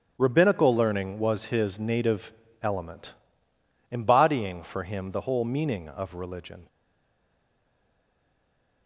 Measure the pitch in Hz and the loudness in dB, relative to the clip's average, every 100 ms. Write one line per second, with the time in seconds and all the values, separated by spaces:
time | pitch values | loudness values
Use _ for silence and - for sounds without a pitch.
0 | _ - 131 123 190 190 147 117 113 101 | _ 0 2 6 4 6 4 4 2 2
1 | 95 104 110 110 - 120 107 95 110 117 | -4 -2 -2 -2 -2 0 0 -2 -2 0
2 | 117 104 - - _ _ 110 95 82 82 | 0 0 -4 -20 _ _ -4 -4 -8 -14
3 | - - _ _ _ _ _ _ _ 120 | -18 -18 _ _ _ _ _ _ _ -4
4 | 110 123 156 139 98 87 80 98 90 101 | 4 6 6 2 -4 -8 -8 -8 -6 -6
5 | 95 98 110 127 117 127 156 101 78 69 | -6 -6 -4 -2 -2 -2 -2 -4 -8 -10
6 | 92 87 90 90 - 87 82 _ _ _ | -8 -8 -8 -10 -12 -20 -20 _ _ _
7 | _ _ _ _ _ _ _ _ _ _ | _ _ _ _ _ _ _ _ _ _
8 | _ _ _ _ _ _ _ _ | _ _ _ _ _ _ _ _